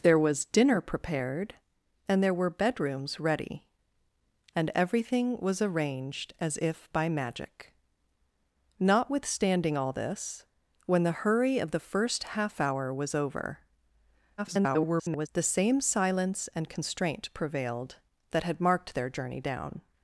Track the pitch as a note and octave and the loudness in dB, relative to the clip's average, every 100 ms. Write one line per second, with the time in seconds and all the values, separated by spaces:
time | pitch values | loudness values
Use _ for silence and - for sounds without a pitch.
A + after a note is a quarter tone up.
0 | F3 D#3+ D#3 D3 - G#3 C4+ G#3 - - | 8 6 4 2 2 4 6 4 0 -6
1 | - D3 B2+ C#3+ G#3 - _ _ _ _ | -2 -4 -2 -4 -8 -12 _ _ _ _
2 | - F#3+ F#3+ F3+ F3+ E3+ G#3+ - C#3+ C3+ | 0 4 4 4 0 2 0 2 -2 -2
3 | C#3+ - D#3+ D3+ - - _ _ _ _ | -6 -2 0 0 -2 -10 _ _ _ _
4 | _ _ _ _ _ E3+ D#3+ - F3+ A#3 | _ _ _ _ _ -2 0 2 2 0
5 | A3 B3 B3 B3 F#3+ F#3 G#3 E3 D3 C3 | 0 0 0 -2 -2 0 0 0 -2 -4
6 | C3 - - - E3 - E3 D#3+ - D#3+ | -6 -8 -12 -6 -4 0 -2 -4 -4 -2
7 | E3 D3+ B2 - - - - _ _ _ | 0 0 -2 -8 -14 -14 -20 _ _ _
8 | _ _ _ _ _ _ _ _ F#3+ G#3 | _ _ _ _ _ _ _ _ 4 4
9 | B3+ C#4 - - G3 F3+ D#3+ D3 C3+ B2+ | 2 -4 -4 0 2 2 2 0 -2 -2
10 | A2+ G3+ - - _ _ _ _ - F3+ | -4 -6 -10 -14 _ _ _ _ 0 2
11 | E3+ E3 G#3 A3+ C4 C4 D#3+ D#3+ - G3 | 4 2 2 2 2 0 -2 -4 -2 -2
12 | A#3+ - - G#3+ G#3 - C#3+ C3+ C3 C3+ | 0 -2 -4 -4 -4 -2 -2 0 -2 -4
13 | C#3+ D3 C#3+ - - - _ _ _ _ | -2 0 -2 -4 -8 -10 _ _ _ _
14 | _ _ _ - G#3 G3 G3 C#3+ D#3+ E3 | _ _ _ -10 -2 2 2 2 2 0
15 | E3 D3+ D3+ - D#3+ - G3+ C4+ - G#3+ | -2 -4 -2 -2 0 2 2 2 0 0
16 | F#3 F#3 F#3 F#3+ - - D#3+ - D3+ - | 0 0 -2 -4 -6 -8 -6 -6 -6 -2
17 | F3 - - - D#3 D3 B2 A#2+ C3 - | -2 -2 -10 -8 -4 -4 -4 -6 -8 -14
18 | _ _ _ E3 E3+ D#3+ F3 F3+ - - | _ _ _ -2 -2 0 2 2 0 -4
19 | B2+ C3+ B2+ B2+ C#3 B2+ D2+ - _ _ | -4 -6 -8 -6 -6 -6 -8 -12 _ _